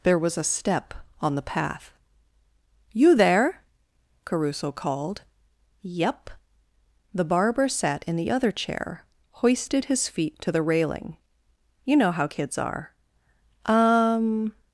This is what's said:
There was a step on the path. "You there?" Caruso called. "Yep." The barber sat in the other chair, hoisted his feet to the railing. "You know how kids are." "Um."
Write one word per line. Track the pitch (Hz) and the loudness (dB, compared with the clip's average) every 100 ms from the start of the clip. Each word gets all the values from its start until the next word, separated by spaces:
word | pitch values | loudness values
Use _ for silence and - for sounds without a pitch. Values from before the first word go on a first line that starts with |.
There | 180 175 | 2 2
was | 170 170 | 0 -2
a | |
step | 151 - - 170 - - - _ | -4 -2 -2 -2 -4 -20 -20 _
on | 156 | -4
the | 143 139 | -4 -6
path. | 160 151 139 - _ _ _ _ _ _ _ _ _ _ | -6 -6 -8 -16 _ _ _ _ _ _ _ _ _ _
"You | 220 320 | 4 6
there?" | 277 180 185 277 - _ _ _ _ _ _ | 8 6 4 2 -2 _ _ _ _ _ _
Caruso | - 170 147 143 147 | -6 -2 -2 -4 -8
called. | 139 147 139 151 208 _ _ _ _ _ _ | -6 -6 -4 -6 -10 _ _ _ _ _ _
"Yep." | 185 175 185 - - - _ _ _ _ _ _ _ | -12 -2 -2 -2 -18 -20 _ _ _ _ _ _ _
The | 180 | -4
barber | 165 180 214 240 180 | 0 2 2 2 0
sat | - 151 143 | 0 -2 -2
in | - | -4
the | 165 165 | -4 -2
other | 170 226 | 0 0
chair, | - - - - 170 _ _ _ - | -2 -8 -6 -8 -10 _ _ _ 0
hoisted | 247 254 - 269 | 2 2 0 -2
his | 262 262 - | 0 -2 -2
feet | - 156 - | -4 -4 -4
to | - | -2
the | 165 | 0
railing. | 156 160 156 - - 160 _ _ _ _ _ _ | 2 0 0 -4 -10 -16 _ _ _ _ _ _
"You | - | 2
know | 233 190 | 4 4
how | 160 | 0
kids | 143 - 143 - | -4 -4 -6 -4
are." | 123 - 151 _ _ _ _ _ _ _ - | -6 -8 -12 _ _ _ _ _ _ _ 2
"Um." | 220 226 233 226 226 226 220 220 - _ | 4 6 4 2 2 0 -2 -4 -8 _